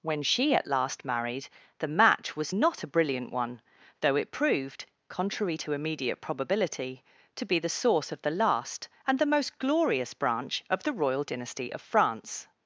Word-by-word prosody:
When 155 -2 -2
she 265 - +4
at - - +1
last 135 -1 -1
married, 120 +1 -3 0.3
the 155 - -2
match 215 +10 +5
was 155 +2 -4
not 280 - +2
a - - -5
brilliant 140 -6 0
one, 120 -2 -3 0.4
though 145 -2 +4
it 145 - 0
proved, 135 - 0 0.2
contrary 185 -2 -2
to 150 - -4
immediate 145 -3 -3
probability, 135 -5 -2 0.3
to 250 - -5
be 180 -6 +3
the 170 +1 -3
source 160 - +2
of 155 - -8
the 150 - 0
last 220 +8 0 0.2
and 265 0 +2
the 305 - +4
most 295 -2 +1
glorious 300 +5 +1
branch - - -1
of - - 0
the 300 - 0
royal 140 - 0
dynasty 125 -1 -6
of - - -8
France. - - +1
155 Hz, 175 wpm, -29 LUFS, 135-215 Hz, 0.4 s, match